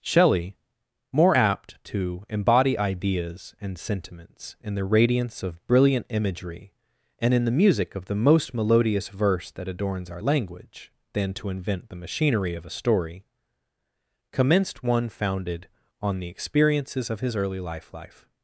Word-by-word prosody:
Shelley, 100 - +4 0.6
more - - +6
apt - - +1
to 90 -2 -4
embody 120 +5 +3
ideas 95 -3 -3
and 95 -4 -8
sentiments 85 -3 -8
in 105 -1 -6
the 100 -1 -2
radiance 120 +3 +2
of 85 -2 -7
brilliant 130 0 +5
imagery, 95 -3 -5 0.4
and 120 +2 +2
in 120 -1 +3
the 120 +3 +1
music 195 - +3
of 95 -2 -7
the 100 - -4
most 140 +5 +4
melodious 110 -3 +2
verse 95 -2 -1
that 95 0 -9
adorns 95 -1 -5
our 85 - -10
language, 110 - -3 0.2
than 100 -2 -2
to 105 -2 -7
invent 95 0 -5
the 90 - -11
machinery 95 - 0
of 85 - -11
a 85 - -14
story, 95 -5 -1 1.1
commenced 165 +6 +2
one 120 -1 +1
founded 95 -4 -4 0.3
on 100 -2 -2
the 90 -1 -7
experiences 145 +3 0
of 110 -2 -5
his 125 -4 -2
early 95 -1 -2
life 80 -2 -9
life. - - -16
100 Hz, 150 wpm, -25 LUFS, 90-120 Hz, 1.1 s, more